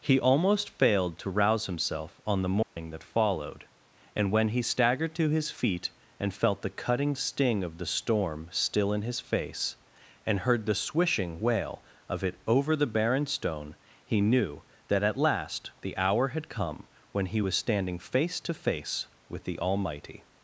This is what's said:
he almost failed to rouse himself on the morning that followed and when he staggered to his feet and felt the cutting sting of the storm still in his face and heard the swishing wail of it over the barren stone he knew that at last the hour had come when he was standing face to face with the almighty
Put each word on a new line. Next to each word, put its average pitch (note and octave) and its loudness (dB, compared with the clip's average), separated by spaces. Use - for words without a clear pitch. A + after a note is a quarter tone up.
he C3+ 4
almost E3+ 4
failed F#2+ 2
to - -4
rouse G#2 2
himself D#2+ -4
on G2+ 2
the F#2+ 0
morning F#2+ -2
that D#2+ -10
followed F2+ -2
and G2+ 2
when A2 4
he A#2+ 0
staggered C3 0
to D#3+ 2
his D3+ 0
feet F#2 -2
and G2+ 0
felt G#2 0
the G2 -4
cutting C#3 -2
sting A#2+ 0
of E2 -6
the F2 -6
storm E2 -2
still - 0
in G#2 0
his A#2+ -4
face - -4
and G#2 2
heard A#2 0
the G#2+ 2
swishing G2+ -2
wail G2+ 0
of F2+ -2
it F#2 -2
over C#3 2
the C#3+ 0
barren A#2 0
stone D2+ -6
he G#2 0
knew G2+ 2
that G2 2
at G#2 0
last B2 -2
the - -6
hour G#2+ 4
had D3+ -6
come E2 -4
when G2 0
he G2 0
was F#2+ 0
standing F#2+ 0
face D3+ -2
to - -6
face - -4
with F2+ -8
the F2+ -4
almighty E2 -4